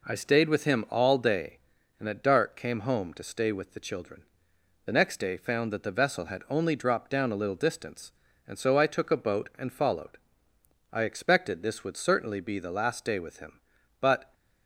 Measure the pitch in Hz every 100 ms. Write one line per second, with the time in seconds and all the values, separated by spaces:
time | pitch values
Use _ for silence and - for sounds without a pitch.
0 | - 110 - 143 160 151 151 127 104 113
1 | 127 135 117 95 73 - _ _ _ _
2 | 107 104 139 135 104 - 120 117 110 120
3 | 87 - - - 110 98 92 - - 92
4 | 87 - _ _ _ _ _ _ - 120
5 | 185 - 95 92 - 117 113 101 107 98
6 | 135 - 85 95 - 143 165 139 123 117
7 | - 139 131 101 104 92 160 - 78 -
8 | - _ _ _ - 101 131 139 156 -
9 | 160 143 113 101 - - 127 - 139 87
10 | - - _ _ _ _ _ _ _ 113
11 | 110 - - 180 156 82 107 - 98 -
12 | - 190 - 101 92 98 87 95 120 -
13 | - 101 82 - 78 _ _ _ _ _
14 | 135 131 - _ _ _